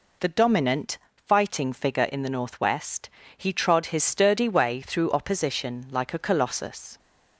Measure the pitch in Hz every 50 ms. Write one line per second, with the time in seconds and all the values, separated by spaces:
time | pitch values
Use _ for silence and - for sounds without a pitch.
0 | _ _ _ _ - 180 - - 226 240 226 175 139 123 131 151 - - - -
1 | _ _ _ _ _ - 208 208 208 196 - - 139 131 131 - - 139 131 135
2 | 123 - - 139 135 131 135 127 123 123 - - - 101 117 151 - - - -
3 | - - _ - - - - _ - 190 185 - - 185 170 165 160 - - 156
4 | - - - - 196 202 208 208 240 233 190 165 127 120 120 131 135 - - 170
5 | 165 160 - 147 - - 196 - - 139 - - - 123 123 123 127 131 139 127
6 | 127 - - 160 - - 196 151 127 - - - - - - - - - - _
7 | _ _ _ _ _ _ _